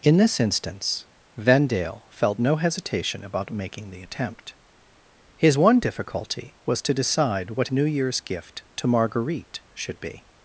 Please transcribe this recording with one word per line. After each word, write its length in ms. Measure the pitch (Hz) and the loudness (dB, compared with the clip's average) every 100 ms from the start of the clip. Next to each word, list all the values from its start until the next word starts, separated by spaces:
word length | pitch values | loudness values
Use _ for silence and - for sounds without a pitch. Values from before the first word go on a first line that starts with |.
In 140 | 151 170 | 6 6
this 220 | 220 - | 4 2
instance 640 | 110 - - 98 - - - _ _ - | 0 0 -4 -8 -8 -8 -10 _ _ -2
Vendale 680 | 110 131 143 104 82 110 - | 4 6 4 0 -2 -8 -18
felt 300 | - 107 104 | -2 0 2
no 160 | 123 | 0
hesitation 680 | 156 170 165 - 98 - - | 2 0 -2 -4 -4 -4 -8
about 280 | 98 98 98 | -6 -6 -6
making 400 | 107 95 - 104 | -8 -8 -10 -14
the 100 | 92 | -14
attempt. 540 | 92 - 123 - - - _ _ _ _ _ _ _ | -14 -8 -8 -8 -20 -20 _ _ _ _ _ _ _
His 240 | - 160 139 | 2 4 6
one 200 | 185 247 | 6 6
difficulty 760 | 120 - - - - - 117 _ | 2 -4 -6 -6 -6 -10 -10 _
was 160 | - 123 | -4 -2
to 120 | - | 0
decide 560 | 135 127 - 139 98 92 | 0 0 0 0 0 -4
what 160 | 117 123 | -4 0
New 140 | 131 | 0
Year's 360 | 151 147 131 - | 0 -2 -4 -4
gift 440 | - 87 - - _ - | -6 -8 -8 -20 _ -4
to 100 | 127 | 0
Marguerite 720 | 120 113 120 120 147 - - _ | 2 2 0 -4 -6 -8 -18 _
should 260 | - - - | -12 -12 -10
be. 260 | 82 - _ _ | -12 -12 _ _